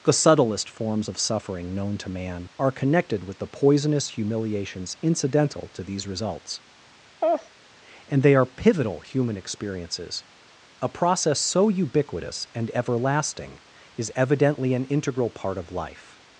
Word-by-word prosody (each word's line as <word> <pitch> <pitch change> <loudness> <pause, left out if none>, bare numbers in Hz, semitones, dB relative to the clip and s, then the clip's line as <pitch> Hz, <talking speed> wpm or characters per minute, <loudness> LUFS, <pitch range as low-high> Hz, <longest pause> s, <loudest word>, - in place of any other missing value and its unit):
The 155 - +5
subtlest 150 - +6
forms 110 -2 -3
of 100 - -8
suffering 95 -5 -2
known 100 +1 -4
to 95 - -9
man 90 -1 -8
are 135 -1 +2
connected 135 - +1
with 95 0 -11
the - - -6
poisonous 145 0 +3
humiliations 105 -4 -4
incidental 150 -3 +1
to 95 - -10
these 100 +1 -7
results. 95 -4 -6 1.5
And 140 -2 +2
they 140 -1 +8
are 130 -1 +6
pivotal 130 - +2
human 120 -5 -2
experiences. 95 -2 -6 0.6
A - - -1
process 175 -5 +2
so 190 +4 +4
ubiquitous 150 - -1
and 115 -1 -4
everlasting 125 +4 -1 0.4
is 115 -2 -4
evidently 140 0 +3
an 130 0 0
integral 135 -4 -1
part 95 0 -6
of 90 -1 -10
life. 85 -4 -10
120 Hz, 135 wpm, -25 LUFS, 100-145 Hz, 1.5 s, they